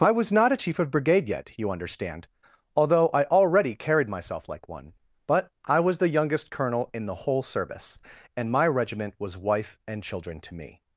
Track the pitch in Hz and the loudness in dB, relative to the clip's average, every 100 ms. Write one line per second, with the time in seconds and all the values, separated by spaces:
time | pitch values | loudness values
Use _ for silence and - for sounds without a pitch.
0 | 180 226 220 208 240 269 - 160 156 147 | 4 4 2 4 4 2 -2 -2 0 2
1 | 139 190 117 76 - - 104 90 87 - | 4 2 2 -6 -8 -6 -4 -4 -8 -6
2 | 90 80 - _ _ _ _ - 151 170 | -8 -8 -16 _ _ _ _ 0 4 4
3 | 165 143 143 185 190 185 147 107 - 156 | 4 2 4 4 6 4 2 -4 0 0
4 | 113 95 - 85 - 78 - 78 71 _ | 0 -6 -8 -10 -8 -14 -12 -16 -16 _
5 | _ _ - 170 185 _ - 156 175 175 | _ _ 0 0 0 _ 0 2 2 2
6 | 180 151 151 147 - - 127 120 123 117 | 2 2 0 -2 -4 -4 -2 -2 -4 -6
7 | 104 92 - 135 - - 90 - - - | -8 -6 -2 -2 -2 -4 -4 -8 -14 -18
8 | - - - - 113 127 165 131 113 107 | -20 -20 -12 -8 -2 2 2 0 -2 -4
9 | 104 _ 101 92 98 104 110 - - 107 | -8 _ -10 -4 0 0 -2 -16 -10 -10
10 | - 95 85 80 - 85 71 - _ | -8 -8 -8 -12 -12 -14 -14 -18 _